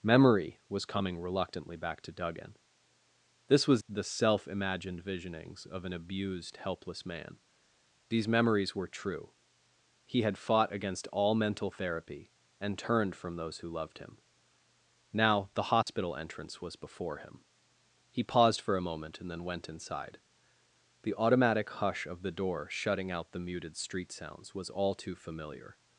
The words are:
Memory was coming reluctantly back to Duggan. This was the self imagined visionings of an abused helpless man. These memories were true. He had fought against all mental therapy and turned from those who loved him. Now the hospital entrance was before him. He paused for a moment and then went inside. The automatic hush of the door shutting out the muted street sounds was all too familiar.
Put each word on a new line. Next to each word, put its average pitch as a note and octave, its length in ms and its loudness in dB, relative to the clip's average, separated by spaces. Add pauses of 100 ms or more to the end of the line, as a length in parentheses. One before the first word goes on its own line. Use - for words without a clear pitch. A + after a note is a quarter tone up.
Memory A2+ 640 8
was G2+ 180 -4
coming F#2 340 -2
reluctantly F2 580 -4
back D#2+ 240 -6
to - 100 -14
Duggan. E2+ 440 -6 (960)
This C#3+ 180 6
was B2+ 200 6
the G2+ 160 -4
self G#2+ 420 2
imagined F#2 560 -4
visionings F2 640 -8
of F2 180 -8
an F#2 80 -4
abused F#2 680 -6
helpless - 460 -8
man. E2+ 340 -10 (720)
These A2+ 180 2
memories A2+ 480 4
were F#2 100 -2
true. - 440 -6 (760)
He B2 160 2
had G#2 160 2
fought A2 340 4
against G2 400 -6
all G2+ 220 4
mental G#2 380 0
therapy E2 580 -6 (300)
and G2+ 180 -4
turned G#2+ 380 2
from F2 200 -8
those E2 220 -6
who E2+ 140 -8
loved D#2+ 260 -6
him. - 200 -16 (960)
Now G#2 420 4
the - 160 -2
hospital G2+ 440 2
entrance D#2 480 -10
was F2 140 -10
before D#2 400 -8
him. - 240 -16 (720)
He A#2+ 100 -4
paused A#2 380 6
for G2+ 160 0
a F#2 60 0
moment D#2 380 -6
and F2+ 80 -10
then E2+ 140 -8
went F2 260 -6
inside. D#2 500 -10 (840)
The G#2+ 120 -2
automatic A2+ 560 4
hush - 360 -2
of F2 160 -8
the F#2+ 100 -2
door E2+ 380 -2
shutting F#2+ 400 -2
out E2+ 220 -6
the F#2 80 -6
muted F2 360 -8
street - 360 -8
sounds - 420 -14
was F#2 160 -8
all G2 240 0
too F#2 220 -8
familiar. D2+ 600 -12 (240)